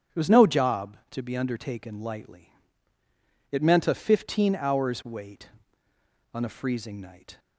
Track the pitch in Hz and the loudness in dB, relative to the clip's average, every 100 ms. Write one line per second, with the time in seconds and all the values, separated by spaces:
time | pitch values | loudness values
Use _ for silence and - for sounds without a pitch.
0 | _ - 156 226 202 147 127 104 101 104 | _ -6 6 8 8 6 0 -2 -6 -14
1 | _ - 123 123 127 117 - 117 113 104 | _ -12 -8 -4 -4 -4 -6 -10 -10 -8
2 | 113 110 - 90 92 _ _ _ _ _ | -8 -8 -12 -20 -20 _ _ _ _ _
3 | _ _ _ _ _ 139 156 170 160 135 | _ _ _ _ _ 0 4 4 2 -4
4 | - 214 - - 202 196 139 139 131 120 | 2 0 2 0 0 0 -2 -2 -2 -4
5 | 117 113 101 101 - - _ _ _ _ | -8 -12 -12 -18 -20 -20 _ _ _ _
6 | _ _ _ 120 117 - 131 120 110 101 | _ _ _ -6 -6 -6 -4 -4 -6 -12
7 | 92 90 - - _ | -14 -18 -20 -20 _